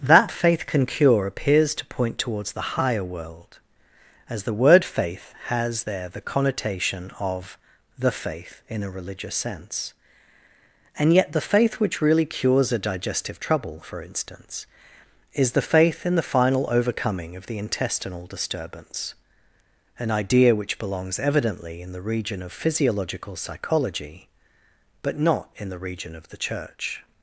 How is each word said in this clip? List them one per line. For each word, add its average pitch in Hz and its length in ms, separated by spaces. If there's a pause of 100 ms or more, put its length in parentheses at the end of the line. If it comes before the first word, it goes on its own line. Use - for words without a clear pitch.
That 170 300
faith 170 340
can 135 220
cure 117 400
appears 147 480
to - 100
point 117 320
towards 104 360
the - 220
higher 120 280
world, 82 560 (680)
as 107 160
the 113 100
word 139 300
faith - 480 (140)
has 120 380
there 92 280
the 107 120
connotation 101 1000
of 92 400 (400)
the 127 140
faith - 560
in 107 160
a 98 60
religious 92 440
sense; - 600 (1000)
and 156 160
yet 180 200
the 156 80
faith 220 400
which 202 200
really 156 240
cures 131 460
a 117 80
digestive 95 600
trouble, 82 400
for 87 200
instance, - 680 (640)
is 127 180
the - 180
faith 160 380
in 180 80
the 165 160
final 131 400
overcoming 107 640
of 92 120
the 110 120
intestinal 98 680
disturbance, - 840 (840)
an 113 140
idea 117 420
which 104 240
belongs 95 400
evidently 95 640
in 90 80
the 90 120
region 107 380
of 90 120
physiological 101 840
psychology, 85 960 (720)
but 151 160
not 147 380
in 98 140
the 90 80
region 90 360
of 78 140
the - 80
church. - 680 (180)